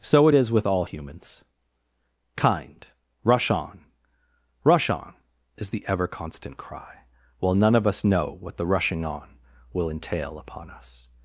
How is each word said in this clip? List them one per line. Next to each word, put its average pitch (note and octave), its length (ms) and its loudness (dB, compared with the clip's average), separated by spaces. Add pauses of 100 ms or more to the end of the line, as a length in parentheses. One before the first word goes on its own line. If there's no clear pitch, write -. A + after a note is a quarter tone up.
So D3+ 240 6
it D3 80 6
is B2+ 160 4
with A2 180 2
all F#2+ 180 0
humans D2+ 640 -12 (920)
kind: D#2+ 500 -2 (380)
Rush A#2+ 260 2
on! F2 360 -4 (760)
rush D#3 260 4
on! D#2+ 240 -4 (440)
is G2 120 -6
the - 180 -6
ever F2+ 180 0
constant - 520 -12
cry, - 460 -16 (360)
while F#2 140 2
none G#2+ 220 4
of G#2+ 120 4
us - 160 0
know F2 380 2
what F2+ 160 -12
the F2 80 -2
rushing F2 400 0
on D2 320 -10 (340)
will E2+ 180 -2
entail D#2 480 -6
upon D#2+ 320 -16
us. - 380 -20 (160)